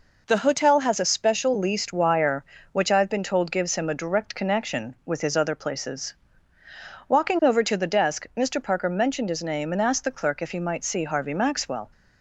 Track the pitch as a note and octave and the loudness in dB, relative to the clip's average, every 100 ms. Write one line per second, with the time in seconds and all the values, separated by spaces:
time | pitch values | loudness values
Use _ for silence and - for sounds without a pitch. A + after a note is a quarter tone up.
0 | _ _ - A3 C4+ C#4+ D4 C#4+ C4 G#3 | _ _ 0 2 4 4 6 6 4 0
1 | F3+ - A3 A3 C4 A#3 F#3 G#3 - F3 | 0 2 2 2 0 2 0 -2 -4 0
2 | E3 E3 D3 C#3 - - - G3 F#3+ G3 | 2 4 2 0 -8 -20 -6 -2 4 4
3 | G3 G#3 F#3 F#3 F3 F#3 F3 - E3 D3+ | 4 -2 0 0 2 0 -2 -2 -2 -4
4 | E3 G3 G#3+ - F#3+ G#3 - C3 A2+ - | -2 -2 -2 -6 -2 -2 -2 -6 -8 -12
5 | - D#3+ D3+ D#3 D#3 D3+ D3+ C3+ - C3+ | -6 -2 0 0 0 -2 -6 -6 -8 -10
6 | - - _ _ _ _ - - - - | -12 -14 _ _ _ _ -20 -20 -20 -20
7 | - C4+ D#4 F4+ D4 A#3 A3+ G3+ F3+ G#3 | 2 2 2 4 4 4 2 0 2 2
8 | D#3+ - - - C4 C#4+ - F#3 F3+ F3+ | 2 -2 -10 -4 -2 -2 -2 -2 0 0
9 | B3+ C4+ G#3 D#3+ E3 D3+ D3+ F3+ A3+ C4 | 0 0 -4 -4 -4 -4 -2 0 0 0
10 | C4+ - D3+ D3 E3 F3+ E3+ E3+ - G3 | -4 -2 -2 -2 -6 -4 -4 -4 -4 -4
11 | D3+ D3+ C#3 D#3 B3+ D4 - B2 G#2+ _ | -2 -2 -2 -2 -2 -2 -6 -8 -8 _
12 | _ _ | _ _